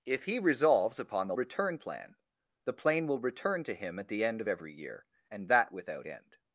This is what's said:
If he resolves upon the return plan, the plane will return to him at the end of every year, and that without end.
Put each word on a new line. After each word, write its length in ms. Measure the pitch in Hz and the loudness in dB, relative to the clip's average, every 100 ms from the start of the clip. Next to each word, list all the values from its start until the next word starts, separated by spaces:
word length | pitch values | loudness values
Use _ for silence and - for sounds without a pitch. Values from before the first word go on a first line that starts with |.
If 200 | - 131 | -2 -2
he 140 | - 240 | 0 2
resolves 600 | 185 127 156 120 104 - | 2 6 6 6 4 -2
upon 280 | - 101 95 | -4 -2 0
the 80 | |
return 440 | 92 123 - 196 | 0 0 0 -2
plan, 420 | 165 - 73 - _ _ _ _ _ | -4 -8 -10 -12 _ _ _ _ _
the 80 | - | -8
plane 340 | 123 156 160 160 | 0 2 2 0
will 120 | 135 | 0
return 440 | 123 123 196 185 | -2 -2 -2 -2
to 100 | 147 | -4
him 240 | 95 95 90 | -6 -8 -8
at 100 | 98 | -6
the 160 | 107 | 0
end 160 | 113 113 | 0 0
of 80 | 104 | -2
every 260 | 90 78 | -2 -6
year, 320 | 76 71 53 _ _ _ | -12 -12 -12 _ _ _
and 160 | 104 92 | -12 2
that 220 | 120 - | 4 4
without 360 | 92 87 71 78 | -6 -8 -8 -8
end. 300 | 65 _ _ _ | -14 _ _ _